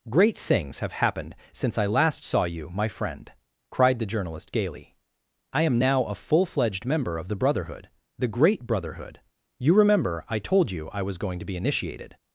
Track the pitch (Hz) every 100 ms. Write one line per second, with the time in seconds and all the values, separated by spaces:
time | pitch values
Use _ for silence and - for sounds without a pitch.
0 | 113 127 220 - - 120 71 - 98 -
1 | 117 - 78 - - - 123 113 104 117
2 | 160 - - 120 90 82 78 92 107 -
3 | 95 71 - - _ _ _ - 131 123
4 | 110 107 87 80 - 117 95 71 - _
5 | _ _ _ _ _ 139 165 120 131 135
6 | 120 104 - 156 185 - 117 95 123 156
7 | 107 82 87 101 131 123 78 55 - _
8 | _ - 120 117 165 220 113 104 82 80
9 | - - _ _ _ _ 127 196 208 208
10 | 101 85 - 113 - 190 131 90 78 101
11 | 98 90 101 90 90 90 110 139 85 64
12 | 57 - _